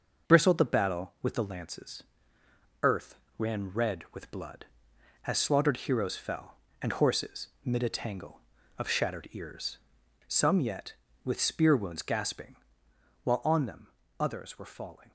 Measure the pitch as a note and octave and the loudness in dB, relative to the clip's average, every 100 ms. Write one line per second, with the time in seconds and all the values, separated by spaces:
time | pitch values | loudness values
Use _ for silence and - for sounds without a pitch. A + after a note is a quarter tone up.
0 | _ _ _ E3 F#3+ E3 C#3+ A#2+ G2 F2 | _ _ _ 8 8 4 4 4 2 -2
1 | F#2+ _ B2 - G2+ F#2 E2+ - - - | -6 _ -4 -2 -4 -6 -10 -14 -14 -16
2 | - _ _ _ _ _ _ _ C#3 G#2+ | -18 _ _ _ _ _ _ _ 2 2
3 | - - _ - A2+ G#2 G2 G2+ A#2 F2 | -4 -20 _ -6 -4 -2 -4 0 0 -2
4 | - - - G2 D#2+ - - _ _ _ | -8 -14 -10 -10 -10 -14 -20 _ _ _
5 | - _ - A#2+ - C#3+ D3 B2 - B2 | -20 _ -4 -2 2 4 4 0 -2 0
6 | F#2+ - - F2 - - _ _ A#2+ - | 0 -4 -6 -8 -10 -20 _ _ -4 2
7 | C#3+ - - - - _ B2 A#2+ A#2+ - | 2 2 -6 -12 -16 _ -4 -2 -2 -4
8 | A2+ F#2+ D#2+ - _ _ _ - - - | -8 -8 -12 -16 _ _ _ -8 -4 0
9 | G2+ F2 - G#2 D#2+ - - - _ _ | 0 -2 -10 -10 -10 -10 -10 -12 _ _
10 | _ _ _ - D3+ F#3+ A#2+ F#2+ - - | _ _ _ 0 4 4 2 -4 -10 -20
11 | _ _ C3 B2 - - D#3 C3+ F#2+ E2 | _ _ -4 -2 -2 4 6 6 2 -6
12 | - A2+ G#2 - - - _ _ _ _ | -4 -2 -2 -8 -14 -18 _ _ _ _
13 | _ _ - A#2+ D#3 D#3+ A#2+ D#2+ - _ | _ _ 0 0 2 2 0 -6 -20 _
14 | _ _ D3+ G#2 F2+ - F#2+ - G2 - | _ _ -4 -4 -12 -14 -16 -10 -12 -12
15 | G#2+ | -20